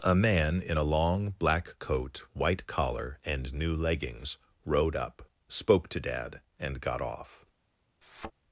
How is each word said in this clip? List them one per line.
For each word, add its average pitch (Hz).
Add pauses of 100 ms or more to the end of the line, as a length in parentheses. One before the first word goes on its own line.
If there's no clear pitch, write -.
A 92
man 90
in 82
a 76
long, 87
black 82
coat, 65
white 85
collar, 62
and 71
new 80
leggings 69 (260)
rode 76
up, - (260)
spoke -
to -
Dad, 62 (180)
and 67
got 64
off. - (1080)